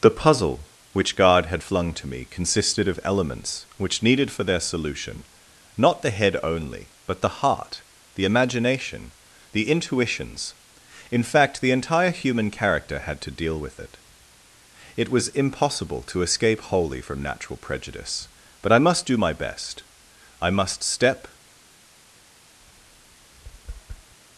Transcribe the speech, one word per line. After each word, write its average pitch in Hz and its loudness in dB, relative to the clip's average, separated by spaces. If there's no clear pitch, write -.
The 110 8
puzzle 101 2
which 95 0
God 90 6
had 82 -4
flung 85 -2
to - -12
me 64 -10
consisted 92 0
of 92 -2
elements 87 -4
which 95 -4
needed 127 4
for - -4
their 92 2
solution 76 -6
not 160 4
the 143 0
head 101 2
only, 76 -6
but 92 -6
the - -2
heart, - -2
the 95 0
imagination, 123 0
the 107 0
intuitions; 127 -2
in 120 2
fact, 139 4
the 127 4
entire 165 2
human 117 0
character 76 0
had 73 -8
to 73 -10
deal 80 -4
with 76 -10
it. - -18
It 117 0
was 120 2
impossible 135 -2
to 90 -4
escape 110 2
wholly 76 -2
from 69 -8
natural - -8
prejudice, - -10
but 98 0
I 117 8
must 170 4
do 127 2
my 90 2
best. - -10
I 87 2
must 95 -2
step - 0